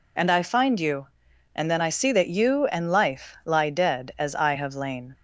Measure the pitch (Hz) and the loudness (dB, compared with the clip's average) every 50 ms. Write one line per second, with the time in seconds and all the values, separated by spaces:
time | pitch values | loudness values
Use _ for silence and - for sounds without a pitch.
0 | _ _ _ - 175 180 175 175 175 - - 240 262 277 247 190 160 151 143 139 | _ _ _ 0 2 4 4 2 2 2 2 2 4 4 2 2 0 0 -2 -2
1 | 135 - _ _ _ _ _ _ _ _ _ - 156 165 165 165 165 160 160 - | -6 -14 _ _ _ _ _ _ _ _ _ -4 0 0 0 0 0 -2 -2 0
2 | - 269 254 196 175 - 175 196 226 254 269 285 294 - - 170 170 170 175 202 | 0 2 4 2 2 2 0 0 2 2 2 2 0 0 -2 -2 -2 0 2 2
3 | 208 147 135 - - - - - _ 160 160 156 156 151 147 170 180 175 139 127 | 2 2 -2 -6 -14 -20 -20 -14 _ 0 0 2 2 0 0 0 0 0 0 -2
4 | 131 131 - - 151 143 - - 156 151 143 139 143 139 135 139 139 135 131 127 | -6 -12 -6 -6 -6 -4 -2 0 0 0 0 -2 -4 -6 -6 -6 -6 -6 -6 -8
5 | 123 127 131 _ | -10 -14 -18 _